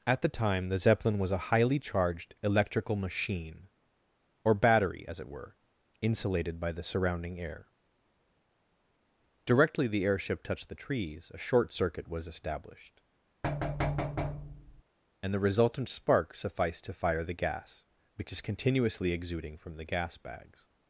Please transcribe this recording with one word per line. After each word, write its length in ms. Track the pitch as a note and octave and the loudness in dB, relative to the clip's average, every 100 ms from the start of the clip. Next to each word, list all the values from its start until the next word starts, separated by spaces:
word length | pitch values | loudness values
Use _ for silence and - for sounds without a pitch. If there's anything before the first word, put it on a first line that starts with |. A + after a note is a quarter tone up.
| - | 2
At 160 | B2+ | 2
the 60 | D#3+ | 0
time 400 | - A2 F#2 F#2 | 0 2 2 0
the 100 | F#2+ | 4
Zeppelin 400 | A2+ A2 A#2 G#2 | 6 6 4 2
was 120 | F#2 | 0
a 180 | E2 - | 0 2
highly 300 | A2+ A#2+ C#3+ | 4 4 2
charged 540 | - G2+ F2+ E2 - - | 0 2 2 0 -12 -4
electrical 540 | G#2+ G#2 G2+ A#2 - | 2 2 2 0 0
machine 720 | G#2 F#2+ - - F#2 D#2+ E2 F#2+ _ _ _ _ _ _ _ | -2 -2 -4 -4 -4 -8 -14 -20 _ _ _ _ _ _ _
or 120 | A2 | 2
battery 500 | G#2 A#2 A2+ F#2 D#2+ - | 6 6 6 4 -2 -10
as 120 | E2+ | -10
it 80 | B1+ | -10
were, 300 | C#2 A#1+ _ _ _ _ _ | -12 -14 _ _ _ _ _
insulated 580 | A2 A2 G#2 F2+ E2 E2 | -2 0 0 0 0 -4
by 120 | E2+ | -4
the 100 | E2 | -4
surrounding 580 | - G2 F#2 F2 E2+ F2 | -4 0 0 0 -6 -8
air. 300 | E2+ - - _ _ _ _ _ _ _ _ _ _ _ _ _ _ _ _ _ | -8 -10 -16 _ _ _ _ _ _ _ _ _ _ _ _ _ _ _ _ _
Directly 420 | - B2 D#3+ - B2 | 2 4 4 2 0
the 160 | G#2 | 2
airship 380 | F#2+ G2 - F#2 | 2 0 -2 -6
touched 280 | - F#2 - | -4 -6 -6
the 60 | |
trees 560 | D#2+ - C3+ E2 D2 - | -16 -6 -4 -4 -8 -14
a 20 | - | -12
short 340 | - B2 E2+ | 2 2 2
circuit 360 | - F2+ - - | 0 -2 -2 -8
was 200 | E2 D#2+ | -8 -8
established, 760 | - F2 D2 D#2+ - - _ _ _ _ _ D3+ - D3 - D3 D3 D3 - D3 - - - - - _ _ _ _ | -8 -6 -6 -8 -20 -20 _ _ _ _ _ -6 -2 -4 0 -2 0 -2 -4 -4 -6 -12 -16 -20 -20 _ _ _ _
and 140 | F#2+ | -2
the 60 | G2 | 2
resultant 480 | G2+ G2 A#2 - A#2+ | 2 4 4 2 -6
spark 460 | - - A2+ E2 | -4 4 4 4
sufficed 500 | - G#2 - E2+ - | -8 -8 -2 -2 -2
to 80 | - | -12
fire 320 | F2+ F2 E2 | -2 0 0
the 80 | E2 | -4
gas, 540 | F2 D#2+ D#2 - - _ _ _ | -2 -2 -4 -10 -20 _ _ _
which 160 | - - | -12 -6
is 100 | - | -6
continuously 680 | - G2+ B2+ C3 A2+ - F2+ | -6 -2 0 2 2 0 0
exuding 460 | E2+ F2 E2+ D2+ D2+ | 0 -4 -6 -8 -12
from 180 | - | -14
the 100 | D#2+ | -12
gas 320 | D#2+ F2+ E2+ - | -4 -4 -4 -8
bags. 520 | B1+ - - - _ _ | -14 -14 -18 -20 _ _